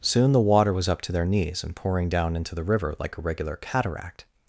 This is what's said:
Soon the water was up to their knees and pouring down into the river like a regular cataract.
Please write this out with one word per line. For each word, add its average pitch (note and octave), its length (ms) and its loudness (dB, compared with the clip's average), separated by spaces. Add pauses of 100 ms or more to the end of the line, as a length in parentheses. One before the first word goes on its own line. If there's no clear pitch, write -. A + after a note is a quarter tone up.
Soon B2+ 280 4
the C3+ 80 6
water G#2 340 6
was F2+ 160 0
up F2 120 0
to - 100 -8
their F2 160 0
knees F#2 360 0
and D#2+ 140 -10
pouring F2+ 320 -2
down E2+ 260 0
into E2 200 -6
the E2 100 -6
river F2 340 -2
like D#2+ 200 -8
a E2+ 40 -10
regular D#2+ 340 -4
cataract. - 680 -6 (240)